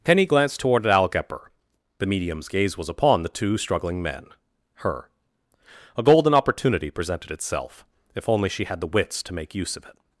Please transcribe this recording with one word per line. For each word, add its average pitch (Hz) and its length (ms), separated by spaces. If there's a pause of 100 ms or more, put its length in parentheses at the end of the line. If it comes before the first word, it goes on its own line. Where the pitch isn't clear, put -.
Penny 190 220
glanced 143 340
toward 120 280
Al 95 200
Gepper. - 440 (480)
The 98 80
medium's 87 400
gaze 98 300
was 82 120
upon 117 320
the 82 80
two 107 280
struggling 90 440
men, 78 240 (500)
her. 73 340 (880)
A 120 60
golden 151 320
opportunity 117 560
presented 85 400
itself, - 560 (300)
if - 120
only 104 220
she - 140
had 90 180
the 87 60
wits 90 360
to 95 100
make 80 200
use 92 240
of 80 80
it. - 100 (240)